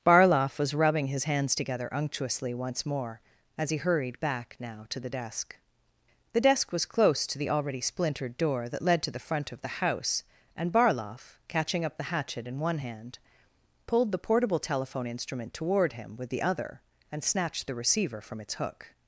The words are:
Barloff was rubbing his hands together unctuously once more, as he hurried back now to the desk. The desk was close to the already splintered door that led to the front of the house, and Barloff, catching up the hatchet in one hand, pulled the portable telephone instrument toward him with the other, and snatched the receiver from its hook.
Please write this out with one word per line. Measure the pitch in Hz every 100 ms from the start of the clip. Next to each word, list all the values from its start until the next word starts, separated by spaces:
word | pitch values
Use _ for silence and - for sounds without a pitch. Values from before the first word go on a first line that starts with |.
Barloff | - 175 190 147 135 -
was | 143
rubbing | 147 156 156 135
his | 139
hands | 160 143 139
together | - 139 123 123
unctuously | 143 147 - 127 - 127
once | 123 127 123 147
more, | 143 120 113 _ _ _
as | - 151
he | 151
hurried | 180 165 127 120
back | 151 127 120 -
now | 120 107 107
to | 139
the | 123
desk. | 127 113 - - - _ _ _ _ _ _ _
The | 233
desk | 269 269 -
was | 170 -
close | - 208 139 -
to | 139
the | 143
already | 151 143 131
splintered | - - 170 139 127 123
door | 160 127 120
that | 139
led | 175 170
to | -
the | 117
front | - 151 147
of | 120
the | - -
house, | 175 110 - - - _ _
and | - 175
Barloff, | 202 240 127 104 117 - _ -
catching | 160 156 175
up | 160 -
the |
hatchet | 143 170 139 - 120
in | 131
one | 160 160
hand, | 131 110 117 - _ _ _ _ _ _ -
pulled | 233 233
the | 190
portable | - 226 226 165
telephone | - 135 131 135 120
instrument | 117 - 127 117
toward | - 165 202 170
him | 117 107
with | 110 127
the | 127
other, | 160 180 - - _ _ _
and | 151
snatched | - 196 170 - -
the |
receiver | 120 113 - 170 110
from | - 113
its | 107
hook. | - 131 - - _